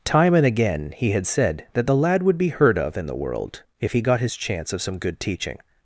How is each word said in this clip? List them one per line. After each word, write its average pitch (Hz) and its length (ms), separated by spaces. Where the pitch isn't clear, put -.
Time 175 300
and 160 120
again 104 500
he 113 160
had 98 160
said 82 460
that 120 140
the 135 80
lad 180 280
would 185 140
be 175 120
heard 120 280
of 76 200
in 87 80
the 67 100
world 62 480
if - 140
he 120 80
got 123 180
his 120 160
chance - 380
of 92 80
some 95 160
good 87 220
teaching. - 380